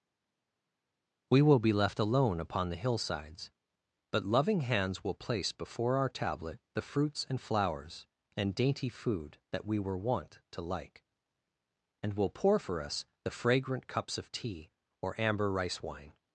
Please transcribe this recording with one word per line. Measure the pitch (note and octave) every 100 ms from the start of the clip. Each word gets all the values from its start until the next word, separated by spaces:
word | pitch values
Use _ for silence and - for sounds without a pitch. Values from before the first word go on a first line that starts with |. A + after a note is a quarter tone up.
| _ _ _ _ _ _ _ _ _ _ _ _ _
We | C3
will | D3+ C3
be | A2
left | G2+ G2+ -
alone | G#2+ C3 B2+ E2+
upon | D#2+ G2 F2+
the |
hillsides, | E2+ B2 A2+ - D#2+ D#2 D#2+ - _ _ _ _ _ _
but | G#2+
loving | G2+ A#2+ E3+ G3+
hands | B2 A2+ F#2+ F#2
will | G2
place | E2+ - A2+ E2
before | - - - A#2+ C3
our | C3
tablet | - G#2 D#2 D#2+ D2 _
the | -
fruits | - C#3+ D3+ - -
and | C3
flowers | - G#2+ F#2+ D2 D#2 - - _ _
and | - G2
dainty | F#2 B2+ C#3 B2+
food | - B2+ F#2+ D2 - _
that | F#2+
we | G2+ G#2+
were | F#2+ F#2
wont | G#2+ A2+ C#2+ - _
to | -
like, | E2+ F2+ - - _ _ _ _ _ _ _ _ _ _
and | G#2+
will | G2+ F#2+
pour | - G3 G#3
for | - E2+
us | D2 - - _
the | A2+
fragrant | - A#2+ C3 C3 B2+ -
cups | - - -
of | -
tea | - B2 F2 D2+ _ _ _
or | F#2+ F#2
amber | A2 G#2 G2+
rice | F#2+ F2+ -
wine." | D#2+ D#2+ D2 _ _